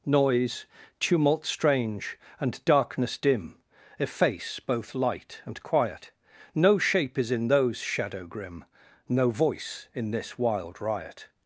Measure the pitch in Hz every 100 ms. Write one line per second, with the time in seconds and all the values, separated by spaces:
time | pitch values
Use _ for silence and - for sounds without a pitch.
0 | - 143 139 123 123 - - - - _
1 | - 170 147 156 - - 156 135 113 104
2 | - - - - 135 - - 143 127 -
3 | 123 - 143 120 82 - _ _ - -
4 | 143 - 160 92 - - - 117 107 131
5 | 127 95 - - - 113 - 156 113 78
6 | - _ _ - - 160 185 202 - 190
7 | 135 - 113 120 117 139 127 107 - -
8 | 101 98 87 110 92 82 - _ - _
9 | - 123 127 110 151 - - - - -
10 | 110 110 - - 120 104 85 90 107 104
11 | 78 - - _